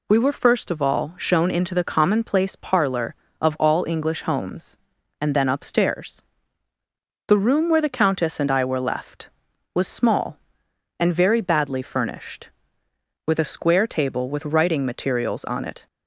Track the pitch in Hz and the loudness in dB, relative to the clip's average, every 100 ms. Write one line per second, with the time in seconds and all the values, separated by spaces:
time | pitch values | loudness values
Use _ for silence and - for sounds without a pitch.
0 | _ 220 262 - 247 240 - 156 139 143 | _ 2 4 2 2 2 -2 -2 0 0
1 | 143 180 - 165 175 175 180 175 170 - | -2 -6 0 2 2 0 0 -2 0 0
2 | 160 220 226 190 190 - - 185 143 123 | 2 2 0 0 0 -6 0 0 2 -2
3 | 117 - _ _ 160 151 156 160 - 160 | -4 -8 _ _ -2 2 2 2 0 -2
4 | 156 160 - 139 95 - - _ _ _ | -2 -4 -2 -2 -4 -10 -16 _ _ _
5 | _ _ 151 139 135 139 - - 170 - | _ _ -2 0 0 -2 -2 0 0 -2
6 | - - _ _ _ _ _ _ _ _ | -12 -20 _ _ _ _ _ _ _ _
7 | _ _ - 208 208 294 339 320 302 - | _ _ 0 2 4 0 2 2 0 0
8 | 202 190 160 - 143 135 127 131 127 - | 0 2 -2 -2 0 0 0 -2 -2 -6
9 | - _ - _ _ _ _ - 180 - | -10 _ -20 _ _ _ _ -4 -4 0
10 | 240 180 - - _ _ _ _ _ _ | 0 2 -2 -10 _ _ _ _ _ _
11 | 170 165 185 233 185 156 143 131 127 135 | 0 2 2 2 2 0 0 -4 -4 -2
12 | 113 64 - - - _ _ _ _ _ | -2 -2 -6 -16 -20 _ _ _ _ _
13 | _ _ - 160 151 - 170 175 220 - | _ _ -2 0 -2 -2 2 2 2 -2
14 | 135 127 127 147 151 156 170 151 131 117 | -2 -2 -4 -4 0 0 2 0 -2 -2
15 | 135 123 117 104 - 123 127 - - _ | -2 0 0 -4 -4 -6 -6 -10 -20 _